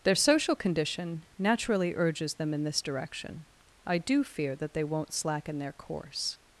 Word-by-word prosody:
Their 190 Hz, -, +6 dB
social 305 Hz, -, +6 dB
condition 165 Hz, -, -1 dB
naturally 205 Hz, -3 st, +2 dB
urges 160 Hz, -3 st, 0 dB
them 155 Hz, 0 st, -2 dB
in 150 Hz, 0 st, -1 dB
this 150 Hz, -1 st, +1 dB
direction; 150 Hz, +2 st, -7 dB, 0.4 s
I 175 Hz, -1 st, +2 dB
do 270 Hz, +11 st, +3 dB
fear 145 Hz, -, -4 dB
that 155 Hz, +2 st, -6 dB
they 155 Hz, -, 0 dB
won't 155 Hz, 0 st, -3 dB
slacken 150 Hz, -1 st, -2 dB
their 140 Hz, -1 st, -6 dB
course. -, -, -5 dB
160 Hz, 165 wpm, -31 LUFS, 150-190 Hz, 0.4 s, Their